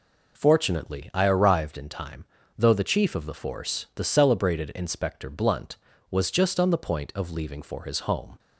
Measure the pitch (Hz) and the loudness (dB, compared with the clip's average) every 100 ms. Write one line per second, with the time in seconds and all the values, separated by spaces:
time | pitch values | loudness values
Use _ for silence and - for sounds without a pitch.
0 | _ _ _ _ 147 156 - 85 - 71 | _ _ _ _ 4 6 4 -2 -4 -10
1 | - 95 98 95 101 87 78 - 73 - | -6 2 4 6 6 4 0 -8 -12 -10
2 | 67 67 - _ _ - 117 101 95 - | -10 -12 -18 _ _ 2 4 4 2 0
3 | 107 82 73 71 69 55 50 - - - | 0 -2 -8 -8 -8 -6 -8 -8 -10 -6
4 | 92 - 139 107 92 80 76 - 87 - | 0 4 4 4 2 0 -4 -6 -8 -4
5 | 80 _ - 76 113 69 - - _ _ | -6 _ -14 -2 0 0 -6 -18 _ _
6 | _ 95 92 - 185 - 185 175 - 78 | _ -2 0 0 0 2 0 0 -2 -4
7 | 71 - 85 82 78 71 - 71 73 71 | -4 -6 -6 -4 -6 -8 -10 -10 -8 -6
8 | - 80 - - _ | -2 -4 -4 -20 _